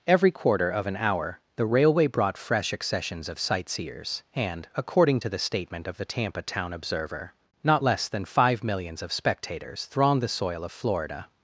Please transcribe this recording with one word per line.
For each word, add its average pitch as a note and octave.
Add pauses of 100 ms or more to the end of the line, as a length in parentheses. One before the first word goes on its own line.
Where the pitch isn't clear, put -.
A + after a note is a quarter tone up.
Every F3+
quarter F#2+
of G2
an G2
hour F2+ (180)
the A#2
railway D3+
brought G#2
fresh -
accessions -
of E2+
sightseers; - (100)
and, F2 (120)
according C#3+
to G#2+
the F#2+
statement E2+
of F2+
the G2+
Tampa G2+
Town F2+
Observer, D#2+ (300)
not D3+
less C3
than G2+
five B2
millions F#2
of F2+
spectators -
thronged C#3
the A#2
soil F2
of E2+
Florida. D#2+ (160)